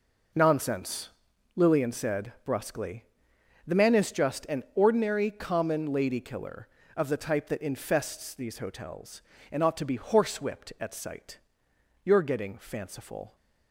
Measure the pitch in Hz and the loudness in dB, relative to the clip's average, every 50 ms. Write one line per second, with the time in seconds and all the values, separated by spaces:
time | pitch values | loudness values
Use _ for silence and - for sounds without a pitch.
0 | _ _ _ _ _ _ _ 160 160 160 151 131 - - 110 92 - - - - | _ _ _ _ _ _ _ 4 6 6 6 4 2 -4 -4 -6 -6 -10 -10 -10
1 | - - _ _ _ _ _ _ _ _ _ 185 175 165 160 147 123 117 117 - | -12 -14 _ _ _ _ _ _ _ _ _ 4 6 6 8 6 4 0 -2 -4
2 | - 117 101 101 101 120 - - _ - 123 101 98 - - - 104 85 92 117 | -2 -2 -2 -2 -4 -8 -14 -14 _ -2 -2 -2 -2 -8 -8 -8 -8 -8 -8 -12
3 | _ _ _ _ _ _ _ _ _ _ _ _ _ 147 175 190 208 226 240 214 | _ _ _ _ _ _ _ _ _ _ _ _ _ 0 4 4 6 6 6 4
4 | 185 - - - 156 135 - - - - 156 131 - _ _ 196 196 220 226 233 | 4 2 0 0 0 0 0 -4 -8 -6 -6 -6 -6 _ _ 4 6 6 6 4
5 | 220 208 208 208 208 214 208 - - - 180 170 165 160 160 156 156 147 139 139 | 0 0 0 0 -2 -2 -4 -6 -6 -2 0 0 2 2 0 -2 -2 -2 0 0
6 | 139 131 127 120 - - 131 101 98 95 - - 117 _ _ _ _ _ _ - | 0 0 0 -2 -6 -6 -10 -10 -10 -10 -12 -14 -18 _ _ _ _ _ _ -6
7 | 156 131 151 - - 151 156 147 - - 156 - - 147 131 - - - 165 147 | -2 -2 -2 -4 0 -2 -2 -2 0 -2 -6 -4 -2 -6 -6 -6 -2 0 0 0
8 | - - - - - - - - 127 113 - - 120 98 - - 101 80 - 50 | 0 -4 -12 -12 -14 -16 -10 -10 -10 -10 -8 -8 -10 -10 -10 -10 -12 -12 -12 -14
9 | - - - - _ _ - - - - - 143 160 160 156 - 156 135 131 110 | -14 -18 -20 -20 _ _ -20 -20 -16 -8 -2 0 0 0 0 -2 -4 -4 -4 -6
10 | - - - 214 190 - - - 143 120 92 _ - - - _ - - - - | -4 4 4 4 4 4 -6 -6 -6 -6 -6 _ -16 -20 -12 _ -10 -10 -10 -10
11 | - - 82 - _ - - _ _ _ _ _ _ _ _ _ _ _ _ _ | -10 -10 -12 -12 _ -20 -20 _ _ _ _ _ _ _ _ _ _ _ _ _
12 | _ 180 202 202 160 135 135 107 104 98 95 - - - - 110 95 - - - | _ 4 4 4 4 2 -2 -2 -4 -8 -10 -14 -14 -10 -10 -10 -10 -10 -14 -18
13 | - - 107 - 101 107 _ _ _ _ _ _ _ _ | -16 -12 -12 -12 -12 -14 _ _ _ _ _ _ _ _